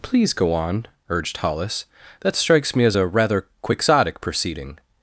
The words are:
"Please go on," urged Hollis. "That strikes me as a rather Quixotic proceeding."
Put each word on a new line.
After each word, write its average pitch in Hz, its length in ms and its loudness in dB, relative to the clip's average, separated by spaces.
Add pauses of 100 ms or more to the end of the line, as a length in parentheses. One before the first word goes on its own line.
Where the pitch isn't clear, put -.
"Please 233 320 2
go 87 180 0
on," 85 360 -2 (240)
urged 85 260 -4
Hollis. 85 480 -4 (360)
"That 190 140 0
strikes - 400 2
me 123 100 4
as 104 120 4
a 92 120 2
rather 104 400 0 (160)
Quixotic 127 580 2
proceeding." 76 580 -6 (240)